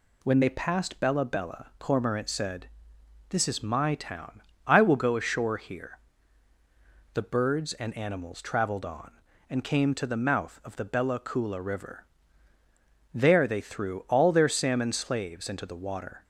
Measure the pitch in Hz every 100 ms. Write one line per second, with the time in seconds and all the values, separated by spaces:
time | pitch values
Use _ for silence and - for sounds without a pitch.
0 | _ _ 131 131 131 - - 180 180 -
1 | 131 143 127 104 85 - - - - 135
2 | 120 107 104 - 98 90 - - - -
3 | - - - 185 156 123 107 123 151 147
4 | - 85 - - - _ - 165 220 131
5 | 123 117 - - 113 107 - 87 - -
6 | _ _ _ _ _ _ _ _ - -
7 | _ - 104 123 127 147 151 - 113 113
8 | 107 95 87 92 - 120 107 101 92 85
9 | - - _ _ _ 131 - 147 139 135
10 | 127 117 131 127 80 - - - 98 123
11 | 131 123 - 127 113 95 95 98 - -
12 | _ _ _ _ _ _ _ _ _ _
13 | _ 117 135 180 127 104 - - 98 92
14 | - 123 170 165 151 - 135 123 117 113
15 | - 120 92 85 - 98 92 87 95 95
16 | 90 -